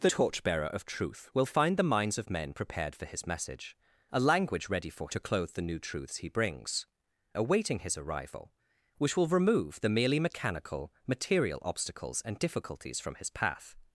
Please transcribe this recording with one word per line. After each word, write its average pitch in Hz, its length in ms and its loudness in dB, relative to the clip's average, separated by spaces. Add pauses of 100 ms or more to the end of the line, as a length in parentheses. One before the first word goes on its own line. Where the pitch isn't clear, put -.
"The 190 80 6
torchbearer 87 600 2
of - 180 -4
truth - 480 -4
will 131 100 4
find 156 320 4
the 175 80 4
minds 107 340 4
of 113 120 -6
men 80 240 -2
prepared 80 420 -4
for 82 120 -8
his - 200 -8
message, - 500 -6 (360)
a 131 80 2
language 151 480 2
ready 90 200 0
for - 220 -8
to - 100 -4
clothe 92 320 0
the - 80 -4
new 85 180 -2
truths - 380 -8
he 87 100 -8
brings, 78 580 -2 (500)
awaiting 135 460 2
his - 180 -4
arrival, 73 540 -8 (460)
which 143 180 2
will 175 100 6
remove 180 540 4
the 110 80 2
merely 123 320 4
mechanical, 90 720 -4 (120)
material 127 580 0
obstacles - 640 -6
and 104 140 -4
difficulties - 600 -4
from - 160 -6
his - 140 -10
path." - 460 -4 (180)